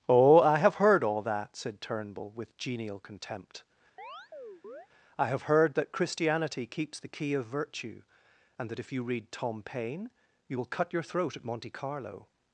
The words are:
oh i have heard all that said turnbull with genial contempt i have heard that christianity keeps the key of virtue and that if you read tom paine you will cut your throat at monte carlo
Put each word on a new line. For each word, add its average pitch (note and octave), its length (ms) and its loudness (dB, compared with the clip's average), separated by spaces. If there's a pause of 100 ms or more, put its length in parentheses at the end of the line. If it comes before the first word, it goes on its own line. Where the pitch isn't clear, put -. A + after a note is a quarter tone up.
oh C3 300 10
i D3+ 180 6
have D#3+ 180 6
heard G3 280 6
all G#2+ 180 0
that G#2 340 -6
said A2 240 -8
turnbull G#2 520 -8
with A2 260 -12
genial A2+ 420 -6
contempt - 640 -14 (1500)
i C3 120 0
have B2+ 140 -4
heard D3+ 300 4
that - 180 -4
christianity D#3 760 -2
keeps - 320 -8
the - 80 -14
key C#3+ 260 -6
of C3 140 -2
virtue A2 560 -8 (560)
and A#2 100 -6
that A2+ 100 -8
if B2+ 120 -12
you C3 100 -4
read A#2+ 300 -4
tom A2 320 -6
paine C#3 480 -8 (360)
you B2 120 -4
will B2 80 -4
cut - 260 -4
your E3+ 120 -2
throat F3 340 -4
at - 80 -14
monte A#2 240 -8
carlo C3+ 580 -10 (260)